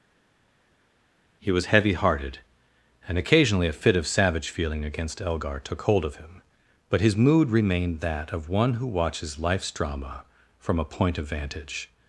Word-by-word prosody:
He - - -2
was 90 -1 +1
heavy 105 -1 +5
hearted, 70 -7 -1 0.7
and 85 - -4
occasionally 100 - +5
a 80 - -3
fit 80 - +3
of 85 -4 0
savage 90 +1 +2
feeling 75 -3 -4
against 80 +4 -7
Elgar 75 -6 -5
took - - -9
hold - - +3
of 75 -1 -6
him, 80 +2 -20 0.5
but - - +1
his 110 -2 +4
mood 145 +5 +5
remained 90 -7 +1
that 80 -2 -5
of 85 -2 -7
one 115 +6 +2
who 130 +3 -5
watches 85 - -3
life's 90 +3 -1
drama 70 -4 -7 0.3
from 85 - -2
a 80 - -2
point 85 +1 -2
of 75 -3 -6
vantage. 75 -4 -8
85 Hz, 165 wpm, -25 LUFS, 75-95 Hz, 0.7 s, heavy